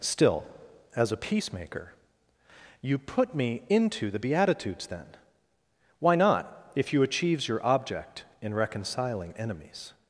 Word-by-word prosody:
Still, - - +4 0.5
as - - +2
a - - -1
peacemaker" 105 - -5 0.9
"You 140 +2 0
put 200 - -1
me 120 -5 -2
into 210 - +2
the 105 +1 -4
Beatitudes, 145 - +1
then?" - - -11 0.9
"Why 175 +2 +6
not, 195 +4 +2
if 135 +1 0
you 145 -2 +5
achieves 135 +2 +2
your 110 -1 -2
object 130 +2 -1 0.2
in 105 -1 -6
reconciling 110 -2 -3
enemies?" 105 -10 -9
130 Hz, 125 wpm, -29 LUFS, 110-170 Hz, 0.9 s, Why